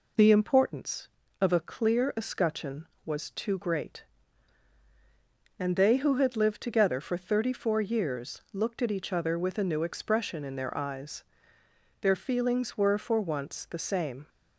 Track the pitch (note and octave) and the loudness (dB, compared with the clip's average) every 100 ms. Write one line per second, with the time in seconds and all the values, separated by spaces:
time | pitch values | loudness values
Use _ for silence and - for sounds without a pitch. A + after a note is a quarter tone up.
0 | _ - G#3+ G#3+ G#3+ C4 C4 C#3 - - | _ 6 8 6 6 4 4 -4 -10 -12
1 | - _ _ _ F#3 F3 - - A3 A#3 | -14 _ _ _ 2 2 -2 -2 0 2
2 | C4 A#3 - - E3+ - C#3+ C#3 D#3+ _ | 0 -4 -8 0 0 0 -8 -8 -12 _
3 | - D3+ - - - F#3+ F3 D#3+ - - | -6 -6 -6 -8 -4 -4 -2 -4 -4 -14
4 | _ _ _ _ _ _ _ _ _ _ | _ _ _ _ _ _ _ _ _ _
5 | _ _ _ _ _ _ F3+ F3+ G3+ C4 | _ _ _ _ _ _ -2 4 4 4
6 | C#4 C4 C4 A3 G#3+ G#3 A#3+ A3 G3 C3 | 2 2 0 2 0 0 -2 2 2 0
7 | - F3 - G#3+ A#3 B3 A3+ G#3+ G3+ A3+ | -4 -6 0 0 0 -2 -2 -2 0 -2
8 | D#3+ B2+ A#2+ - _ G3 A3+ - A#3 G3+ | -2 -4 -8 -14 _ -4 -4 -2 -4 -2
9 | - F3 D#3+ E3+ F#3 F3+ F#3+ D#3 E3+ - | -2 -2 -2 0 -2 -2 -2 0 -2 -6
10 | - A3 A3 D#3 C#3+ C3+ C3 - C#3+ C3+ | -2 0 0 -8 -6 -6 -4 -4 -6 -8
11 | D3 - _ _ _ _ _ _ _ _ | -10 -14 _ _ _ _ _ _ _ _
12 | G3 F#3+ - B3 A#3+ B3 A#3+ - G3+ G3+ | 2 2 0 0 2 0 -2 2 2 2
13 | - A3+ F3 D3+ C#3 - - E3 - F#3 | 0 0 0 -4 -4 -10 -10 -8 -2 -2
14 | D3+ B2+ D3+ _ _ | -2 -6 -14 _ _